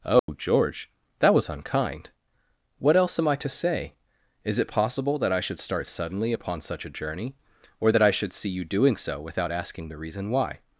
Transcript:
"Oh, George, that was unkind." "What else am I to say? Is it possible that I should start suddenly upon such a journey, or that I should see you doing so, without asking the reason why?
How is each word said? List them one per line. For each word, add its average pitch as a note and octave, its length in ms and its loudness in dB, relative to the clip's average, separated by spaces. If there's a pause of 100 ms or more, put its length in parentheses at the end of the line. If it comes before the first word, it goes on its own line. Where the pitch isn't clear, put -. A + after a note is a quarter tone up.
"Oh, G#2 280 4
George, F#2 560 0 (300)
that F#3 160 6
was A#2+ 140 2
unkind." D#2+ 640 -4 (680)
"What D3+ 160 4
else F3+ 240 2
am E3 80 0
I C#3+ 100 2
to C#3 120 -6
say? D#3 460 -2 (500)
Is G#2+ 140 0
it A2+ 100 0
possible C3 500 0
that G2+ 140 2
I F#2 80 2
should F2+ 180 -4
start E2+ 280 -2
suddenly F#2+ 460 -2
upon F2 300 -4
such - 240 -8
a E2+ 40 -8
journey, D#2+ 460 -6 (440)
or A2 120 6
that G#2+ 120 6
I G#2 80 8
should G2 240 0
see - 160 -4
you F#2 140 -4
doing G#2 320 4
so, D2 240 -6
without D#2+ 320 -4
asking E2+ 360 -6
the D#2 100 -10
reason F2 320 -6
why? B2 300 -2 (200)